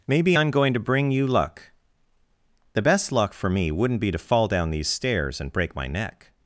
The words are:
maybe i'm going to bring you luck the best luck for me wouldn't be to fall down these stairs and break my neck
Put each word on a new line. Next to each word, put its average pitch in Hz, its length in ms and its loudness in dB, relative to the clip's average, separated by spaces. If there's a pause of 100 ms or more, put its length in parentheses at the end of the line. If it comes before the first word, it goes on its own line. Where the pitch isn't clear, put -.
maybe 165 300 4
i'm 151 160 4
going 139 240 2
to 120 60 0
bring 135 300 0
you 135 160 0
luck 107 460 -2 (1000)
the 107 80 0
best 170 300 2
luck 107 220 0
for - 160 -4
me 90 220 0
wouldn't 110 300 -2
be 104 100 0
to 85 80 -4
fall 113 280 0
down 87 240 0
these 78 180 -4
stairs 80 520 -4
and 69 120 -8
break 87 220 -2
my 65 120 -6
neck 90 460 -8 (120)